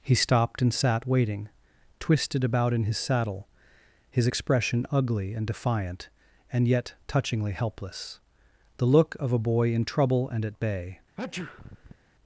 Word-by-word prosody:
He 130 -3 +3
stopped 115 +2 +3
and 120 -2 +4
sat 120 -1 +1
waiting, 110 -5 0 0.5
twisted 145 -4 +1
about 120 -1 +2
in 115 -1 +1
his 110 +1 -1
saddle, 105 -6 -2 0.6
his 125 -3 +1
expression 125 -1 +1
ugly 115 -7 0
and 110 -1 -4
defiant, 110 -6 -4 0.4
and 120 -1 +2
yet 125 0 +1
touchingly 115 -7 -1
helpless, 105 -3 -7 0.6
the 120 - +1
look 155 +5 +6
of 135 -5 -2
a 125 - +3
boy 115 +1 +1
in 115 0 +1
trouble 130 -2 +1
and 110 -2 -3
at 105 -1 -7
bay. 95 -5 -5
120 Hz, 140 wpm, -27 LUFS, 110-125 Hz, 0.6 s, look